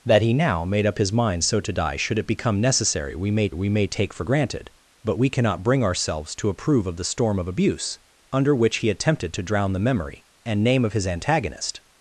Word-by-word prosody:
That 105 Hz, -, +6 dB
he 115 Hz, +1 st, +3 dB
now 125 Hz, -, +2 dB
made 105 Hz, +3 st, +1 dB
up 105 Hz, -, +1 dB
his 105 Hz, -3 st, +1 dB
mind 110 Hz, -8 st, +1 dB
so 80 Hz, -, +3 dB
to -, -, -5 dB
die -, -, -2 dB
should -, -, -1 dB
it -, -, -1 dB
become 100 Hz, -, -1 dB
necessary 115 Hz, -4 st, +2 dB
we 95 Hz, +5 st, -3 dB
may 105 Hz, -1 st, +1 dB
we 95 Hz, +5 st, -3 dB
may 100 Hz, -1 st, +1 dB
take -, -, -3 dB
for -, -, -7 dB
granted, -, -, -1 dB, 0.3 s
but -, -, -1 dB
we 130 Hz, +4 st, +3 dB
cannot 110 Hz, -9 st, 0 dB
bring 130 Hz, +3 st, +3 dB
ourselves 80 Hz, -6 st, -2 dB
to 105 Hz, -, -2 dB
approve 120 Hz, -, +1 dB
of 90 Hz, -3 st, -6 dB
the 90 Hz, -, -7 dB
storm 105 Hz, +1 st, 0 dB
of 90 Hz, -, -5 dB
abuse 90 Hz, -, -1 dB, 0.3 s
under 135 Hz, +2 st, +3 dB
which 115 Hz, -3 st, +3 dB
he 115 Hz, -, 0 dB
attempted 105 Hz, -, 0 dB
to 105 Hz, -, -5 dB
drown 100 Hz, 0 st, -1 dB
the 90 Hz, -, -3 dB
memory 125 Hz, +4 st, -2 dB, 0.2 s
and 105 Hz, -2 st, 0 dB
name 125 Hz, +1 st, +4 dB
of 105 Hz, -, -3 dB
his 105 Hz, -4 st, -1 dB
antagonist. 85 Hz, -2 st, -2 dB
105 Hz, 230 wpm, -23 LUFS, 95-120 Hz, 0.3 s, That